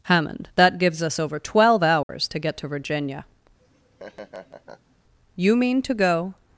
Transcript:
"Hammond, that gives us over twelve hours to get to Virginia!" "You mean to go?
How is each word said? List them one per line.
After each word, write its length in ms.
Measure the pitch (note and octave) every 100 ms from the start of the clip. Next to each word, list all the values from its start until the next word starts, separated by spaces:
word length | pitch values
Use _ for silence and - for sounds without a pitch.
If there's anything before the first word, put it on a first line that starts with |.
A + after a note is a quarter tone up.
"Hammond, 440 | - F3 D3+ - -
that 240 | - F3+ F3
gives 240 | F3+ D#3+
us 160 | E3 -
over 200 | D3+ D3+
twelve 440 | - G#3+ A3+ A3
hours 440 | D#3+ D#3+ C#3 - -
to 140 | D#3+
get 160 | D#3 -
to 120 | C#3
Virginia!" 580 | C#3+ C#3 D3+ C#3+ C#3+ - _ _ _ _ _ _ _ G2 - G2+ F#2 F#2 - - - _ _ _ _ _
"You 200 | - F#3
mean 260 | A#3+ B3 C4
to 140 | C4
go? 400 | A3+ F#3 E3 F#3 F#3+ _